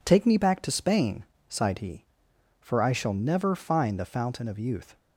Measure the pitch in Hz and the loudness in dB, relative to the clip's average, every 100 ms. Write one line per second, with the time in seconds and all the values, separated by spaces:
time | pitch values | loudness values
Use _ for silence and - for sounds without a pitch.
0 | - 190 233 214 196 185 - - - 208 | 6 6 6 4 4 0 -4 -2 0 2
1 | 117 95 - _ _ - 104 92 98 78 | 0 -4 -14 _ _ -2 -2 -2 -8 -10
2 | _ _ _ _ _ _ - 120 117 123 | _ _ _ _ _ _ -2 0 2 0
3 | 113 98 120 180 196 180 - 160 120 95 | -2 -2 0 0 0 -2 0 0 0 -2
4 | 90 127 120 120 117 98 117 98 - - | -4 -4 -4 -6 -8 -6 -6 -6 -8 -20
5 | _ | _